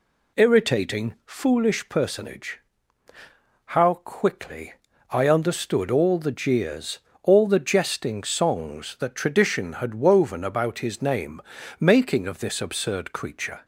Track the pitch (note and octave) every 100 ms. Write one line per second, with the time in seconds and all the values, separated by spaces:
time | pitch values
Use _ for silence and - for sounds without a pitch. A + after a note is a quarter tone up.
0 | _ _ _ - A3+ A#3 - A2+ F#2 G#2+
1 | A2+ - _ - C4 A#3+ A3+ F3+ - E3
2 | B2 - D2 B1+ - - _ _ _ _
3 | _ - - _ _ _ - E3 F3 F3
4 | - - G3 - - D#2+ D#2+ - _ _
5 | _ A#2+ C#3 D#3+ E3+ E3 - B2 F#2 C3
6 | F3+ F3+ D#3 A#2 C#3 B2 E2 D2+ - -
7 | _ _ - G3+ G#3+ G3 C#3 G3 E3+ -
8 | C3 G#2+ - - E3+ G2 D#2 D2+ - -
9 | C3 - D3+ D3 G3+ - F2 D#2 B2 G#2+
10 | D#3 G3 C#3+ F2+ F#2+ A2 A#2 - A#2+ G#2
11 | C#3 B2 D2 D#2+ - - - - D#3+ B3
12 | B3+ B2+ F#2 F#2 G#2 - F#2+ - - F#2+
13 | E2+ - - - - -